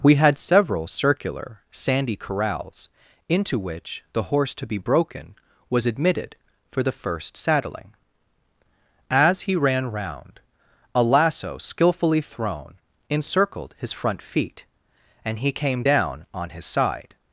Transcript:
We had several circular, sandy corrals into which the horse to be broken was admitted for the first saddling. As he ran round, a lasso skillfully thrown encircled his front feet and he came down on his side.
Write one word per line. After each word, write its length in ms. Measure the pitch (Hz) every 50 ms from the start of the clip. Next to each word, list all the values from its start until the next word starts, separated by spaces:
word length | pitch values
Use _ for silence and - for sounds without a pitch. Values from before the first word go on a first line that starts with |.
| -
We 120 | 143 147
had 220 | 139 156 147 139
several 500 | - - - 170 202 202 151 101 82 80
circular, 720 | - - - - 143 139 _ - 92 71 67 - - 113 - _ _
sandy 440 | - - - - 131 135 139 120 107
corrals 760 | - - - 98 98 107 107 87 71 - - - - - - _ _ _ _ _ _ _ -
into 300 | 165 190 202 - 139 110
which 440 | 95 90 80 82 _ - - - _ _ -
the 100 | 113 101
horse 300 | - 143 143 143 135 -
to 100 | - 127
be 120 | 110 110
broken 580 | 101 - 120 131 160 165 _ - - - - - _ _ _ _ _ _ _
was 160 | 123 123 113
admitted 500 | 120 110 123 151 180 180 - - - - _ _ _ _ _ _ _
for 120 | - 135 127
the 80 | 135
first 460 | - - - 98 85 82 - - -
saddling. 560 | - - 160 156 147 - - - - - - _ _ _ _ _ _ _ _ _ _ _ _ _ _ _ _ _ _ _ _ _ _ _ _
As 320 | 156 151 147 170 190 -
he 140 | - - 190
ran 360 | 170 139 135 131 131 131 123
round, 480 | 107 104 101 87 73 64 - - - - _ _ _ _ _ _ _ _ _ _ _
a 80 | 123 120
lasso 540 | 117 127 143 160 165 - - - 87 69
skillfully 640 | - - - - - 165 180 170 - - 160 160 156
thrown 540 | 147 - - - 113 104 87 82 95 82 87 _ _ _ _ _ _ _
encircled 680 | 147 151 151 - - 185 202 196 - 87 71 - -
his 160 | _ - 123 -
front 280 | - - 117 98 87
feet 440 | - - - 156 110 - _ - - _ _ _ _ _ _ _ _ _ _ _ _
and 160 | 110 113 107
he 120 | 123 143
came 320 | - - 147 139 131 123
down 440 | 120 135 143 131 92 76 67 76 82 _
on 180 | - 95 87 82
his 140 | 82 87 85
side. 500 | - - 135 131 98 65 - - _ - _ _ _